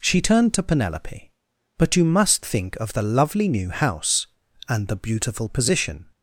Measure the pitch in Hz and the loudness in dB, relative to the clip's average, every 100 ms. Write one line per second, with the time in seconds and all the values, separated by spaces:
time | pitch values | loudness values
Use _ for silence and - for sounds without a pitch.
0 | - 180 - 226 233 - 185 156 98 80 | 2 0 4 4 4 2 0 0 0 -4
1 | - - - _ _ _ _ - 165 180 | -10 -12 -16 _ _ _ _ 0 2 4
2 | 165 180 208 - - 107 95 - 110 - | 4 4 2 0 0 -4 -4 -6 -4 -2
3 | 104 120 151 208 208 113 90 - 127 78 | 0 2 2 2 0 0 -2 -2 -2 -2
4 | - - - _ _ _ - 113 98 104 | -2 -2 -2 _ _ _ -6 -4 -2 -6
5 | 110 110 - - 110 - 117 185 - 73 | -4 -2 -4 -4 -4 -2 0 0 -2 -8
6 | - _ | -16 _